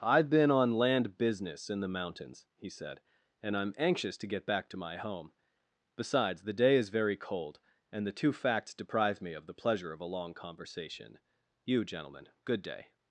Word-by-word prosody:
"I've 155 -2 +6
been 155 -1 +7
on 130 -4 +5
land 125 -5 +3
business 105 -5 -2
in 105 -1 -2
the 100 - -2
mountains," 90 -2 -7
he - - -11
said, - - -11 0.4
"and 105 -1 -2
I'm 100 0 -2
anxious 175 +5 +1
to 110 - -9
get 100 -2 -5
back 100 -3 0
to - - -11
my 85 -1 -7
home. 85 -6 -8 0.6
Besides - - +1
the 105 +2 -5
day 125 +6 +7
is 120 -7 +3
very 105 -1 +1
cold, 75 -5 -7 0.3
and 105 -1 -4
the 100 - -6
two 150 -2 +3
facts - - 0
deprive 105 -2 0
me 85 -2 -8
of 75 -1 -12
the - - -13
pleasure 100 -9 -1
of 80 - -15
a 85 0 -7
long 90 -2 -6
conversation 85 -2 -11 0.4
you, 125 -4 +2
gentlemen. 75 -6 -11 0.2
Good - - -1
day." - - -10
100 Hz, 190 wpm, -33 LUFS, 90-120 Hz, 0.6 s, been